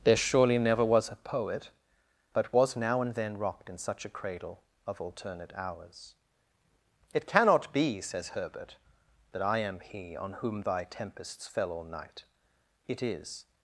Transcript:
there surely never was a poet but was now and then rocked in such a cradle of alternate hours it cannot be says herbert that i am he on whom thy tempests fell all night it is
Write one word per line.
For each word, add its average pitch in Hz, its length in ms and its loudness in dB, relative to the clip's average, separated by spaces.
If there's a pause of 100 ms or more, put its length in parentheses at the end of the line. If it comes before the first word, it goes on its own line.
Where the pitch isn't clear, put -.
there 113 120 8
surely 123 440 6
never 113 260 4
was 113 260 4
a - 60 -10
poet 110 560 -6 (600)
but - 220 0
was 127 220 6
now 120 260 0
and 120 140 -2
then 107 200 -2
rocked 101 320 -4
in 90 100 -12
such - 280 -6
a 101 40 -8
cradle 87 520 -8 (260)
of 98 140 -8
alternate 87 540 -10
hours 87 580 -10 (1000)
it 151 140 -2
cannot 202 480 4
be 135 260 2
says 90 300 -6
herbert 87 480 -8 (540)
that 92 100 -4
i 104 160 2
am 98 240 -4
he 87 340 -12
on 98 240 -8
whom 107 220 -4
thy 92 240 -2
tempests - 640 -12
fell 95 220 -2
all 82 140 -8
night 80 400 -12 (640)
it 127 140 -6
is 101 420 -8 (200)